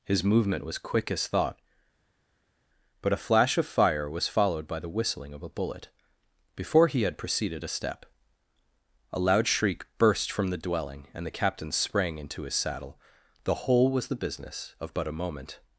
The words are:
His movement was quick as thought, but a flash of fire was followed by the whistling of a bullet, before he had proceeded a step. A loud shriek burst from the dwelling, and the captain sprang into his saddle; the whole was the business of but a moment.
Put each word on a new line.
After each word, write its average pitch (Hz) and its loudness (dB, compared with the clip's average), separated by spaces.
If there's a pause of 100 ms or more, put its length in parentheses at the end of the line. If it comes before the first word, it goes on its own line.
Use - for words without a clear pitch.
His 95 0
movement 101 2
was 80 -6
quick - -2
as 90 -2
thought, 85 0 (1400)
but 98 2
a 95 0
flash 117 4
of 160 0
fire 76 2
was 82 -4
followed 87 0
by 80 -6
the 82 -8
whistling 82 -4
of 73 -12
a 85 -10
bullet, - -6 (680)
before 156 4
he 131 0
had 87 -2
proceeded 85 -4
a 82 -6
step. - -6 (1040)
A - -2
loud 95 4
shriek - 0 (140)
burst - 4
from 98 0
the 90 -2
dwelling, 76 -4
and 85 -6
the 80 -4
captain 90 -2
sprang 87 0
into 73 -8
his 69 -6
saddle; 73 -4 (460)
the - 0
whole 127 6
was 131 -2
the 160 -2
business - -8
of 80 -8
but 80 -2
a 78 -4
moment. 78 -6 (180)